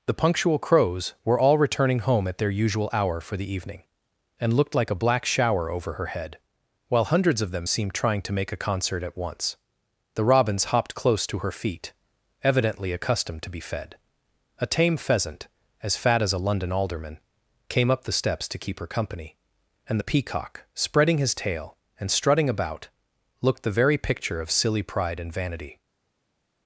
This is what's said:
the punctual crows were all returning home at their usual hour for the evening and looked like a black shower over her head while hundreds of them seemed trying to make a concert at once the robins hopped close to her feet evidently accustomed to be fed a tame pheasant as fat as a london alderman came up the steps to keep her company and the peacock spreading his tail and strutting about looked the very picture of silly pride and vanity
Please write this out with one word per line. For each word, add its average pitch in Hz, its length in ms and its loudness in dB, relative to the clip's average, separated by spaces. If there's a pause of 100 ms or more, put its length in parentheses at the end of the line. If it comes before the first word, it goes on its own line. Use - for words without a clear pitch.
the 123 60 0
punctual 165 440 2
crows 95 560 2 (100)
were 120 160 2
all 139 180 6
returning 131 420 2
home 107 280 0
at 92 120 -6
their 107 100 0
usual 104 420 0
hour 95 300 0
for - 160 -8
the 98 140 -6
evening 90 320 -8 (560)
and 113 140 0
looked 139 200 2
like 123 160 0
a 87 120 -2
black 120 240 2
shower 104 440 2
over 85 240 -6
her 90 140 -6
head 80 300 -10 (520)
while 117 160 4
hundreds 165 360 2
of 92 100 -2
them 87 160 -4
seemed 101 300 -2
trying 107 280 0
to - 100 -4
make 98 200 -2
a 95 40 -6
concert 92 460 -2
at 87 140 -8
once - 400 -6 (580)
the 113 80 0
robins 110 420 4
hopped - 300 0
close 117 320 2
to 101 120 -4
her 92 120 -2
feet - 440 -6 (500)
evidently 110 480 2
accustomed 85 500 -2
to 90 80 -8
be 87 80 -8
fed - 380 -8 (640)
a - 80 -2
tame 170 300 2
pheasant 92 520 -2 (340)
as 104 140 -2
fat 117 260 4
as 95 100 2
a 92 100 0
london 95 280 0
alderman 85 480 -4 (480)
came 123 240 2
up - 140 0
the 110 80 -4
steps - 340 -2
to - 120 -8
keep - 200 -8
her 85 80 -8
company 87 500 -6 (520)
and 110 100 0
the 104 120 -4
peacock - 680 -2
spreading 156 440 2
his 139 160 0
tail 85 440 -6 (200)
and 98 140 -4
strutting 147 380 2
about 87 400 -4 (500)
looked 127 220 2
the 110 80 0
very 127 260 4
picture - 460 -4
of 82 80 -8
silly 110 320 0
pride 87 360 -2
and 85 140 -8
vanity 85 480 -6 (840)